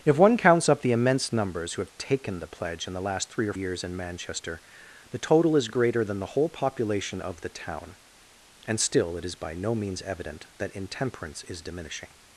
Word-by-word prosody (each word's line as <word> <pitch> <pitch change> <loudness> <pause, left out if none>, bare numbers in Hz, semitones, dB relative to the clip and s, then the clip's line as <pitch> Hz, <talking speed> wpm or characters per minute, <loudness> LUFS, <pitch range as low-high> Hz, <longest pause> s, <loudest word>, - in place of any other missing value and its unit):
If 150 -2 +5
one 200 +6 +10
counts 170 -6 +7
up 145 -1 +5
the 125 -3 +3
immense 125 +3 +3
numbers 95 -7 -2
who - - -3
have - - -17
taken 135 -9 -2
the 80 - -10
pledge 85 0 -7
in 90 - -8
the 90 - -6
last 95 -1 -3
three 115 - -1
or 100 - -2
years 90 -2 -5
in 90 -2 -7
Manchester, 90 -1 -7 0.5
the - - -7
total 160 0 +5
is 135 -6 +3
greater 120 0 +2
than 105 -1 -5
the 95 - -7
whole 155 +4 +2
population 105 -9 -2
of 90 -2 -9
the - - -7
town - - -11 0.7
and - - 0
still 85 +1 +3
it 85 - -9
is 90 -1 -5
by 80 - -9
no 105 +7 -2
means 100 -5 -4
evident - - -9
that - - -5
intemperance 100 - -7
is 90 - -10
diminishing. 80 -3 -10
100 Hz, 210 wpm, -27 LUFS, 90-135 Hz, 0.7 s, one